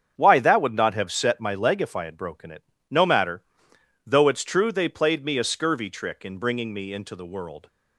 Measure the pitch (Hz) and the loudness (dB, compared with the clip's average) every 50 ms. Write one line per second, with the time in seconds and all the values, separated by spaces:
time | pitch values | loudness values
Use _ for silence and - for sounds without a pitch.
0 | _ _ _ - 151 196 185 135 113 156 202 226 139 127 110 110 110 110 95 110 | _ _ _ 4 6 6 6 8 6 4 4 4 2 0 2 2 2 2 2 0
1 | 101 90 - - - 120 120 _ 113 104 101 98 104 135 196 202 165 - - 95 | -4 -4 -4 -2 0 0 0 _ -4 -6 -4 0 0 0 0 0 -4 -6 -6 -8
2 | 85 80 78 82 95 87 78 _ - 85 80 - _ _ _ _ _ _ 127 156 | -8 -8 -10 _ -12 -12 -12 _ -18 -18 -18 -20 _ _ _ _ _ _ 2 2
3 | 185 180 151 107 92 85 85 90 _ _ _ _ _ _ _ _ _ _ _ _ | 4 4 4 2 2 -2 -4 -10 _ _ _ _ _ _ _ _ _ _ _ _
4 | _ 107 120 143 147 143 127 - - - - 180 214 233 190 190 175 156 _ - | _ 2 4 6 6 6 4 0 -6 -2 0 0 0 0 0 -2 -4 -4 _ 0
5 | 156 156 165 147 135 147 147 123 113 - - - 156 165 156 120 110 95 - - | 0 0 0 -2 -4 -4 -2 -2 -2 -2 -4 -2 -2 -2 -2 -2 -4 -8 -8 -8
6 | - 90 80 _ - 98 95 90 117 120 120 120 117 113 104 101 98 98 98 101 | -8 -8 -8 _ -12 -12 -10 -4 -4 -2 -2 -2 -6 -6 -8 -8 -8 -8 -8 -10
7 | 98 - 107 90 90 87 92 98 87 82 76 76 - _ _ _ _ _ _ | -10 -12 -12 -12 -12 -12 -10 -10 -10 -10 -14 -18 -20 _ _ _ _ _ _